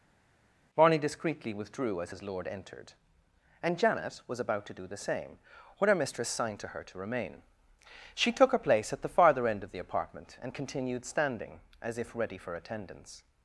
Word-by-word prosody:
Barney 160 +1 +9
discreetly 150 -4 -3
withdrew 105 0 -4
as 85 - -7
his 100 0 -13
lord 95 -3 -7
entered, 95 -4 -11 0.7
and 170 +1 0
Janet 225 +4 +1
was 125 0 -6
about 105 -4 -2
to - - -12
do 95 - -12
the 100 - -11
same, 100 - -5 0.4
when 200 - +3
her 210 - +8
mistress 130 -6 -2
signed 110 -3 -2
to - - -9
her - - -10
to - - -17
remain. 115 +6 -5 0.7
She 235 - +4
took 265 +2 +7
her 240 - +5
place 110 - +3
at 140 - -5
the - - -3
farther 145 -10 +7
end 105 -2 -2
of 100 - -15
the 95 - -9
apartment, 90 0 -6
and 125 - -9
continued 130 -3 -5
standing, 130 -3 -2 0.2
as 115 +1 -6
if 115 0 -7
ready 100 -5 -3
for 85 -2 -8
attendance. 105 +3 -11
120 Hz, 185 wpm, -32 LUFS, 100-150 Hz, 0.7 s, Barney